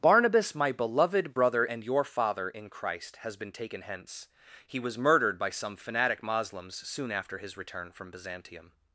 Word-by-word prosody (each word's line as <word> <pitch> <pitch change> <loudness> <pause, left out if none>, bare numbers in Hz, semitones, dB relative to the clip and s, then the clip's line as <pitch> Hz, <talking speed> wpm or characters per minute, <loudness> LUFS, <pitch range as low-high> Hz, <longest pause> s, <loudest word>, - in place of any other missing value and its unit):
Barnabas, 230 -5 +7
my 145 -2 +2
beloved 140 - +2
brother 125 -2 +4
and 115 -1 -3
your 135 +5 +2
father 95 -6 -1
in 105 0 -14
Christ, - - -7
has 110 -3 -9
been 100 -1 -10
taken 115 - -8
hence. - - -10 0.4
He 130 - -5
was 120 -2 -5
murdered 155 +6 +5
by - - 0
some 105 -1 -6
fanatic 120 +2 +1
Moslems 100 -5 -4
soon - - -6
after - - -4
his - - -11
return 90 0 -10
from 95 -2 -14
Byzantium. 90 -2 -12
115 Hz, 175 wpm, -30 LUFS, 95-130 Hz, 0.4 s, Barnabas